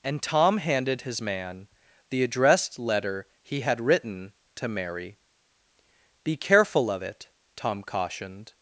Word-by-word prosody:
and 140 +2 -4
Tom 160 +6 +4
handed 135 - -1
his 120 -3 -6
man 95 -2 -7 0.4
the 130 -1 0
addressed 125 +5 +4
letter 100 -4 -2
he 140 -1 -6
had 120 -1 0
written 100 -4 0 0.2
to 125 - -5
Mary. 90 -1 -7 1.1
"Be 155 0 -2
careful 195 - +5
of 95 -2 -4
it," - - -11 0.3
Tom 105 -4 -4
cautioned. 95 +4 -7
115 Hz, 130 wpm, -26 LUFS, 95-135 Hz, 1.1 s, careful